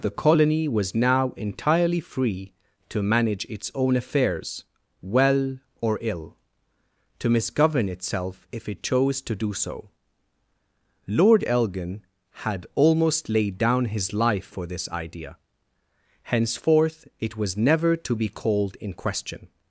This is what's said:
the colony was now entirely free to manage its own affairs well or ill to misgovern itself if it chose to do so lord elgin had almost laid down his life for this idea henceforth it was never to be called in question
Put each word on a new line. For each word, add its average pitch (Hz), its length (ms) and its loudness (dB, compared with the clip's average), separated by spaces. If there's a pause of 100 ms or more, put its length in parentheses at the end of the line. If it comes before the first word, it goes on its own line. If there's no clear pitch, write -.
the 104 80 -2
colony 156 580 2
was 104 280 -2
now 131 420 2
entirely 165 600 0
free 104 540 -4 (360)
to 104 140 -2
manage 107 420 0
its - 300 -10
own 131 200 2
affairs 120 680 -2 (360)
well 135 600 2 (200)
or 110 220 -2
ill 85 360 -6 (840)
to 120 100 0
misgovern 123 580 2
itself 92 640 -6
if - 160 -8
it 104 140 -8
chose 135 400 0
to - 140 -4
do 104 180 -4
so - 380 -8 (1160)
lord 185 380 4
elgin 98 560 -2 (440)
had 95 280 -4
almost 160 560 2
laid 107 300 0
down 123 260 2
his 104 260 -4
life 107 340 0
for 90 200 -8
this 85 240 -8
idea 80 480 -8 (880)
henceforth 156 840 2 (120)
it 113 180 -4
was 98 180 -2
never 160 400 2
to 165 200 -2
be 110 120 -2
called 104 500 -2
in 98 160 -8
question - 560 -8 (220)